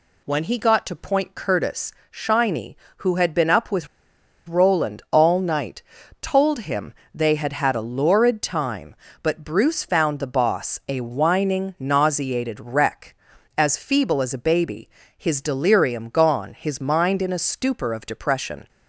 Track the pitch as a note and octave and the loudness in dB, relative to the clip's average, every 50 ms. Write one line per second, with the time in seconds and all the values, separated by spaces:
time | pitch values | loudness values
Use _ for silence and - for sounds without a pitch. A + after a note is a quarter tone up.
0 | _ _ _ _ _ - C#3+ D3+ D#3+ E3+ A#3+ A3+ - A3+ A3 G#3 - - F3+ - | _ _ _ _ _ -4 -4 -2 -2 -2 -4 0 2 2 2 2 0 -6 -12 -12
1 | - - G3+ G3 G3 - _ - - - F#3 F3 C#3 G2 - - - - _ _ | -6 -2 -2 -2 -2 -4 _ -8 -2 0 0 0 0 -2 -4 -6 -10 -10 _ _
2 | _ _ - - - - A3 A#3 A#3+ A3 E3+ A#2+ - - - _ _ - _ _ | _ _ -16 -10 -2 0 0 2 2 0 0 -4 -6 -8 -16 _ _ -20 _ _
3 | - F#3 F3 F3+ F3+ E3+ D3+ E3+ D#3+ D#3+ E3+ A3 - - G#3+ F3+ D3 - _ _ | -2 0 2 2 0 2 2 0 2 4 4 2 2 0 -4 -4 -4 -8 _ _
4 | _ _ _ _ _ _ _ _ _ E3+ E3 F3 F#3 G3 G3 E3+ C3+ G#2+ G#2 G#2 | _ _ _ _ _ _ _ _ _ -4 2 4 4 4 4 2 0 -2 -4 -10
5 | - _ - D3+ D#3 E3 F3 F#3 F#3+ E3+ D#3+ D3+ B2 F#2+ - - _ _ - - | -6 _ 4 6 6 6 4 2 0 0 0 -2 -2 -4 -10 -16 _ _ -20 -20
6 | - - - _ - - - C#4 C#4+ D#4 D4+ C4+ G3+ D#3 B2 G#2 F#2 - - _ | -20 -20 -16 _ -8 2 4 4 4 4 2 -2 -4 -4 -4 -4 -4 -8 -16 _
7 | _ _ - D3+ D#3+ D#3 D3+ D3 D#3 C#3 C#3+ - D3 C3+ B2+ A#2 A2 A#2 B2 C3 | _ _ -4 0 2 2 2 2 -2 -6 -4 0 0 0 0 0 -4 -4 -4 0
8 | C#3+ D#3+ F#3+ G#3+ A#3 A#3+ A#3 G#3+ - - - D#3+ C#3 B2 A2 F2+ D2 D2+ - _ | 2 2 4 4 4 2 0 -2 -8 -6 -4 -4 -4 -4 -6 -8 -10 -16 -20 _
9 | - - - _ - D#3 - - D3+ D3+ D#3 F#3 A#3+ D#4 D#4+ - - _ F3+ E3 | -20 -20 -20 _ -4 -4 -4 -4 -8 -2 0 2 2 2 0 -4 -4 _ 0 2
10 | D#3 D3+ D3 C3+ C#3 B2 - C3 B2 A2+ G2 - - - - - _ - C#3 C3 | 2 0 0 -4 -6 -2 0 2 2 2 0 -2 -4 -8 -8 -8 _ -6 -6 -6
11 | A#2+ A#2+ A#2+ C3 D3+ E3 F3+ F#3+ G3+ G3 F#3+ F#3+ F#3+ F#3+ F#3 _ C3 C3+ C#3+ C#3+ | -6 -6 -2 0 2 2 2 2 0 0 0 -2 -4 -6 -8 _ -2 0 2 4
12 | D3 D#3 C#3+ - C#3 C3 B2 A#2+ A#2+ A#2 G#2+ A2 A2+ A#2+ B2 C#3+ D3 G#2+ - _ | 4 2 2 -2 -4 -2 -2 -4 -4 -4 -8 -10 -12 -2 0 2 2 2 0 _
13 | - - _ _ _ _ - _ _ _ _ - D3+ D3 - - - - C4+ C#4+ | -20 -20 _ _ _ _ -20 _ _ _ _ 0 0 0 0 -4 -4 -2 0 0
14 | C#4 F3+ D#3+ C#3 C3 B2 C3+ B2 _ D#3+ E3 F3 E3+ C#3 G#2 G2 - _ _ _ | 2 2 0 0 0 -2 -4 -2 _ 2 2 2 0 -2 -6 -12 -14 _ _ _
15 | - _ _ _ - E3+ D3+ C3+ _ D#3 C3+ C3+ D3 F#3 A3 G3 D#3 B2+ A#2+ A2+ | -20 _ _ _ -2 -2 -2 -2 _ -4 -4 0 2 4 4 4 4 2 -2 -6
16 | A2+ A#2 - D#3+ D#3+ D#3+ C#3+ A2 G2 G2+ G2 - - D#3 C3+ - C3+ C#3 D3+ E3 | -10 -2 2 4 4 4 4 0 -4 -10 -16 -8 -6 -6 -6 -4 -4 -2 0 2
17 | E3+ F#3 G3 F3+ F#3 F3+ F#3 E3+ - - - _ - C4+ C4 - C#3 A#2 A2+ A2 | 2 0 0 -2 -2 -4 -4 -4 -4 -6 -4 _ -2 -4 -2 -2 -4 -4 -4 -6
18 | - - A2 _ - - C3+ B2+ - - D2+ C#2 - _ _ _ _ | -8 -10 -12 _ 0 -2 0 0 -2 -10 -10 -12 -14 _ _ _ _